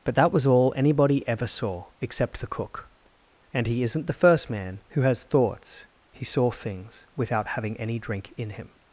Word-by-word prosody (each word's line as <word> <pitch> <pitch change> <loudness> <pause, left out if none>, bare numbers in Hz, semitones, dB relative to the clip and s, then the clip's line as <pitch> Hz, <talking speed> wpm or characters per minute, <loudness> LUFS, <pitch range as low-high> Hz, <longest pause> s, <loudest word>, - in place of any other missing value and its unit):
But - - -2
that 170 - +6
was 160 -7 +3
all 130 0 +6
anybody 140 0 +3
ever 120 0 -2
saw 95 -4 -1
except - - -2
the - - -8
cook, - - -9 0.6
and 120 - 0
he 120 +2 0
isn't 130 +6 -2
the - - -1
first 170 -4 +5
man 95 -4 -7
who 145 - -1
has 130 -4 +2
thoughts - - 0 0.3
he - - -11
saw 125 -1 +3
things 105 0 -10
without 115 -4 -2
having 110 0 -5
any 115 0 -4
drink 105 -2 -8
in 115 -4 -7
him. 100 - -14
120 Hz, 190 wpm, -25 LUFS, 110-135 Hz, 0.6 s, that